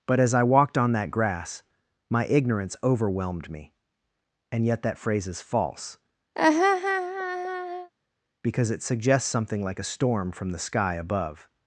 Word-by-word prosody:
But 130 0 +3
as 125 -1 +5
I 120 -1 +5
walked 135 +4 +5
on 120 -2 +4
that 105 -3 -1
grass 100 -7 -2 0.5
my 115 0 +1
ignorance 120 -10 +1
overwhelmed 95 - -1
me 75 -1 -14 0.8
and 115 0 0
yet 115 -1 +1
that 115 -2 -2
phrase 105 -4 -2
is 90 - -8
false, - - -3 2.4
because 115 0 0
it - - -4
suggests 125 +1 +2
something 110 -3 -2
like 95 0 -5
a 95 - -5
storm 115 -9 -1
from 90 +1 -7
the 85 - -7
sky 95 +1 -1
above. 85 -2 -5
110 Hz, 145 wpm, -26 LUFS, 95-120 Hz, 2.4 s, as